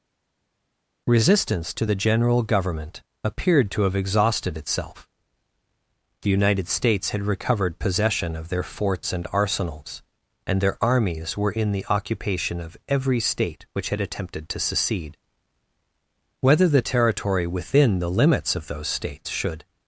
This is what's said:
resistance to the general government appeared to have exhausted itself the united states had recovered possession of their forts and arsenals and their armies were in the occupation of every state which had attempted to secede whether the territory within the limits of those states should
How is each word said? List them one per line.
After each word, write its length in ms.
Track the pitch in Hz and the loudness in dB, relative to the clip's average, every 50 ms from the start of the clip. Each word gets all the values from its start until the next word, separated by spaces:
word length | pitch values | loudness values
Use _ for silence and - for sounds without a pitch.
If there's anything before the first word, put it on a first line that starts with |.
| _ _ _ _ _ _ _ _ _ _ _ _ _ _ _ _ _ _ _ _ _ | _ _ _ _ _ _ _ _ _ _ _ _ _ _ _ _ _ _ _ _ _
resistance 680 | - 120 117 113 143 208 202 - - 107 87 80 - - | 4 4 6 6 6 4 4 2 -2 -2 -4 -4 -6 -4
to 100 | - 117 | -4 0
the 120 | 104 104 | 0 0
general 480 | 98 - 110 110 113 120 120 120 123 117 | 0 2 2 2 4 4 4 2 2 2
government 580 | 107 120 98 90 92 82 78 78 78 - - _ _ _ _ - | 2 0 0 2 0 -4 -4 -6 -8 -12 -18 _ _ _ _ -6
appeared 440 | 107 - - - 180 170 147 117 101 | -6 -4 -2 0 4 4 4 4 2
to 100 | - - | 2 2
have 120 | 101 95 92 | 2 2 2
exhausted 640 | 98 98 98 92 107 104 113 113 - - 92 78 | 0 -2 2 2 4 4 4 2 0 -4 -4 -4
itself 540 | 80 78 - - - 87 - - - - _ _ _ _ _ _ _ _ _ _ _ _ _ _ _ _ _ _ _ _ _ _ _ | -4 -6 -4 -4 -4 -4 -8 -14 -20 -20 _ _ _ _ _ _ _ _ _ _ _ _ _ _ _ _ _ _ _ _ _ _ _
the 80 | - 104 | 0 0
united 400 | 98 98 101 101 101 98 90 - | 2 4 2 2 2 0 -2 -4
states 400 | - - - 120 107 95 - - | -4 0 0 0 0 0 -2 -4
had 140 | - 104 101 | -4 -2 0
recovered 540 | 104 101 - - - 120 104 98 90 85 | -2 -2 -2 0 -2 0 0 0 -2 -2
possession 600 | _ - 101 90 90 104 110 - - 90 82 80 | _ -2 0 0 2 0 0 0 -2 -4 -4 -4
of 100 | 80 82 | -6 -4
their 160 | 85 90 90 90 | -4 -2 -4 -4
forts 480 | - - - 107 98 95 - - - | -4 -6 -2 0 0 0 -2 -4 -4
and 160 | - 87 85 - - | -4 -4 -4 -2 0
arsenals 680 | 101 104 98 - - 95 85 78 73 - - - - _ _ _ _ _ _ _ _ _ | 0 0 0 0 -2 -2 -4 -4 -8 -12 -14 -16 -16 _ _ _ _ _ _ _ _ _
and 140 | - 92 95 | 0 0 2
their 200 | 98 98 - _ | 2 2 0 _
armies 540 | - 117 127 127 113 95 82 78 80 82 - | 0 2 2 2 2 0 -2 -4 -6 -6 -4
were 160 | 104 104 104 | -2 -2 0
in 220 | 95 113 110 104 101 | 0 0 0 0 0
the 120 | 98 - - | -2 0 0
occupation 720 | 101 101 - - 110 - - 104 95 90 - - 87 87 | -2 -2 0 -4 -6 -4 -2 -4 -2 -2 -4 -4 -4 -6
of 160 | 82 80 - - _ | -6 -8 -12 -18 _
every 320 | - 139 135 131 135 127 117 | -2 -2 0 2 0 0 0
state 460 | - - - - 113 85 80 _ - _ _ | 0 -2 -2 -2 -2 -2 -2 _ -20 _ _
which 160 | 98 - - | -6 -2 -2
had 100 | 107 101 | -2 -2
attempted 480 | 101 - - - 95 87 - 82 78 | -2 -4 -4 -8 -8 -6 -6 -8 -8
to 120 | - - - | -6 -6 -6
secede 580 | - - - - - - 113 92 78 76 76 _ _ _ _ _ _ _ _ _ _ _ _ _ _ _ _ _ _ _ _ _ _ _ _ _ | -4 -2 -2 -2 -2 -2 -2 -4 -4 -8 -12 _ _ _ _ _ _ _ _ _ _ _ _ _ _ _ _ _ _ _ _ _ _ _ _ _
whether 300 | - 131 151 156 185 170 | 4 4 4 6 4 4
the 120 | 143 131 | 4 2
territory 680 | - - - 123 120 117 104 - - 101 95 92 87 | 2 2 0 2 2 2 2 0 -2 0 0 0 0
within 520 | 85 90 90 82 - - 143 143 120 98 90 | 0 -2 -4 -4 2 4 4 4 4 2 2
the 120 | 87 85 | 0 0
limits 440 | 90 101 127 170 143 87 - - - | 2 4 4 4 4 2 0 -4 -4
of 120 | - 80 | -4 -4
those 200 | - - 73 76 | -6 -8 -8 -6
states 420 | - - - - - - - _ - | -6 -6 -6 -6 -6 -8 -8 _ -10
should 360 | - - - 90 80 80 - _ _ _ _ | -8 -4 -4 -4 -4 -6 -12 _ _ _ _